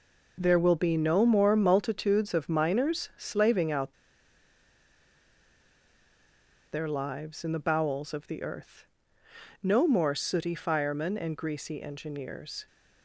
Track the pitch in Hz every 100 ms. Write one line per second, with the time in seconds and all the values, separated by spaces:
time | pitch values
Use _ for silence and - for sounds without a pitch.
0 | _ _ _ - 180 175 175 165 170 160
1 | 156 175 240 214 202 220 185 190 220 208
2 | 208 202 208 165 147 156 160 208 294 330
3 | - _ - 208 214 208 160 147 135 _
4 | _ _ _ _ _ _ _ _ _ _
5 | _ _ _ _ _ _ _ _ _ _
6 | _ _ _ _ _ _ _ 151 156 143
7 | 139 139 156 - 160 160 156 160 156 139
8 | 147 147 - 160 87 151 - - _ _
9 | _ _ _ - - - 185 220 339 220
10 | 151 143 - 180 175 165 - 156 147 147
11 | 160 208 165 156 160 151 - 156 - 143
12 | 156 143 131 - 151 - - _ _ _